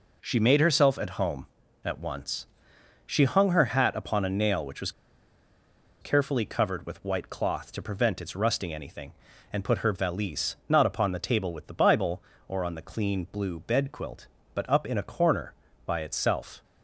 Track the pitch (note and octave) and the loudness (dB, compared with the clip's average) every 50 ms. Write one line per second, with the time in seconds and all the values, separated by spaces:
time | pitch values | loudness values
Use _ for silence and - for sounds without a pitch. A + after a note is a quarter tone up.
0 | _ _ _ _ - - - A2+ G#2+ A#2+ C#3 C#3+ D3+ E3+ D3 - D3 C#3 C3 - | _ _ _ _ -8 -2 0 4 6 6 6 6 6 4 4 4 4 4 4 2
1 | - F2+ F#2 - G2 F2 D2 C#2 - _ _ _ _ _ _ _ _ F2+ D#2 - | -4 -6 -2 -2 -2 -2 -2 -6 -10 _ _ _ _ _ _ _ _ -6 -4 -4
2 | E2 D#2+ C#2+ C#2+ - - - - - _ _ _ _ _ _ - - - _ _ | -6 -6 -6 -6 -6 -8 -8 -8 -10 _ _ _ _ _ _ -20 -20 -20 _ _
3 | _ - - - C#3+ C3 - F#3+ G3+ G3 E3+ F3+ C#3 G#2+ B2 C3 B2+ A2 - A2 | _ -4 0 2 2 4 4 4 4 4 4 4 4 4 2 2 2 2 0 -2
4 | - - A2 G#2 F#2+ F#2 F#2+ G2+ G#2+ G#2+ G2 E2 D2 C#2 - - F#2+ F2 - _ | -4 -2 0 0 2 2 2 2 2 2 2 0 -2 -4 -8 -8 -8 -10 -10 _
5 | _ _ _ _ _ _ _ _ _ _ _ _ _ _ _ _ _ _ _ _ | _ _ _ _ _ _ _ _ _ _ _ _ _ _ _ _ _ _ _ _
6 | - - - D3 C3+ - C#3+ B2 A2 - - - A2 F#2+ F#2+ D#2+ C2+ - F2+ - | -4 2 2 2 2 2 0 0 0 0 2 0 2 2 0 -6 -6 -10 -10 -8
7 | - G2 F#2+ F#2 E2+ - - - G#2+ F#2+ E2+ D2+ - - - - F#2+ - G#2 G2+ | -4 -2 -2 -2 -2 -6 -6 -2 -2 -2 -2 -2 -6 -10 -10 -10 -8 -6 -2 0
8 | B2 A2+ F#2+ - F2 - - F#2+ G#2+ A#2 - - G2+ F2 D#2 D2+ D2 - - D#2 | 0 0 0 -2 -8 -8 -2 0 0 0 2 0 -4 -6 -6 -8 -8 -10 -10 -12
9 | C#2+ C#2+ - _ _ - - - - _ - G2+ F#2+ - A#2+ - - A2 F#2+ - | -12 -12 -14 _ _ -20 -20 -20 -14 _ -6 -6 0 0 0 2 2 0 0 2
10 | F#2+ F2+ F2 G2 G#2+ F#2 D2 - - - - _ _ _ D3+ D3+ B2+ G2 - - | -2 -2 0 -2 -4 -4 -4 -4 -6 -6 -8 _ _ _ 4 4 4 4 2 0
11 | G#2 G2 F2+ F2 - - B2+ G#2+ F#2+ F2+ E2+ D2+ - - F2+ - E3+ G#3 D#3+ A2 | 0 0 0 -2 -2 0 0 0 0 -2 -6 -8 -10 -12 0 2 4 4 4 4
12 | G2+ E2+ F2 - _ _ - _ _ - F#2+ F#2+ F2+ F2 E2+ - - - - A2+ | 2 -2 -2 -4 _ _ -20 _ _ -6 -4 -2 -2 -2 -4 -6 -10 -8 -4 -2
13 | G#2 G2+ G2+ F#2+ F2 - - G#2+ G2+ F#2+ E2+ E2 - - A#2 C3+ C#3 C3+ - - | 0 0 0 -2 -4 -4 -4 -4 -4 -2 -4 -6 -4 0 0 0 0 -2 -6 -8
14 | F2 C2 A#1 - - - _ _ _ _ _ G2+ - - C3+ D3+ - A#2+ B2+ G#2 | -8 -8 -8 -12 -18 -20 _ _ _ _ _ -6 0 2 0 0 2 0 -2 -2
15 | F#2+ - - - E3+ E3+ B2 F2 C2+ - - _ _ _ _ _ - - E2+ E2 | -2 -4 -2 2 2 2 2 0 -2 -8 -16 _ _ _ _ _ -4 -4 -2 -2
16 | D#2+ D2+ - - - A#2 F#2+ C2+ - - - - _ _ _ _ | -2 -4 -6 -2 0 0 0 0 -4 -10 -20 -20 _ _ _ _